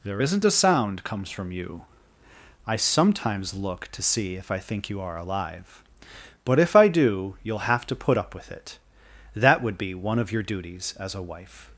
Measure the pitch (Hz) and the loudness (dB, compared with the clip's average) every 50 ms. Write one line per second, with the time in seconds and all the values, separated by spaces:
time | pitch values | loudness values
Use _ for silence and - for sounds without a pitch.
0 | - 101 98 101 135 151 185 202 208 208 - - - 190 175 139 113 101 98 92 | -6 -6 -2 -2 0 0 0 2 2 2 2 4 4 4 4 4 2 0 -4 -6
1 | - - - 98 98 - - - 95 90 90 90 87 90 85 85 - _ _ _ | -6 -6 -6 -6 -6 -8 -8 -8 -8 -6 -6 -8 -8 -8 -10 -14 -16 _ _ _
2 | _ _ _ _ - - - - - - - _ - - 113 110 - - - 156 | _ _ _ _ -20 -20 -20 -20 -20 -20 -20 _ -4 -4 -2 0 0 2 4 4
3 | 170 208 202 - - 113 104 98 95 90 101 98 98 95 90 - - - - - | 4 4 4 2 -2 -4 -2 -2 -6 -8 -8 -6 -4 -6 -6 -6 -10 -14 -10 -4
4 | - - - 117 101 92 92 92 - - 101 95 - - 110 101 98 - 104 98 | -2 -2 0 0 -2 -4 -6 -8 -4 -4 -6 -6 -4 -6 -6 -6 -6 -6 -8 -6
5 | 95 90 82 82 87 92 95 98 90 78 82 87 92 - - - _ _ _ _ | -6 -8 -8 -8 -6 -4 -4 -4 -4 -6 -10 -14 -16 -20 -20 -20 _ _ _ _
6 | - - - - - - - _ _ 127 127 139 170 170 - 214 214 208 160 170 | -20 -20 -20 -20 -20 -20 -20 _ _ 2 4 4 4 8 8 8 8 8 6 4
7 | 143 113 101 95 95 98 98 - - 107 110 101 - 113 120 120 - - 120 - | 4 4 2 0 -4 -6 -8 -10 -8 -6 -6 -4 0 0 0 0 0 -6 -8 -2
8 | - - 104 104 - - - 87 - - - - _ - - - _ _ _ _ | 2 2 2 2 2 -4 -12 -14 -14 -14 -16 -16 _ -18 -20 -20 _ _ _ _
9 | _ - - - - - - 107 113 131 156 - 127 113 95 87 104 95 92 90 | _ -20 -20 -20 -20 -14 -4 4 6 6 6 6 2 -4 -4 -4 -6 -6 -6 -6
10 | 92 107 110 117 117 95 110 113 101 - 107 95 85 87 87 90 - - - - | -4 -2 0 0 0 0 -2 -4 -4 -4 -6 -6 -6 -10 -12 -10 -10 -12 -10 -8
11 | 98 95 - 98 92 87 80 85 95 - - - - - - | -8 -8 -8 -8 -10 -10 -12 -14 -16 -20 -20 -20 -20 -20 -20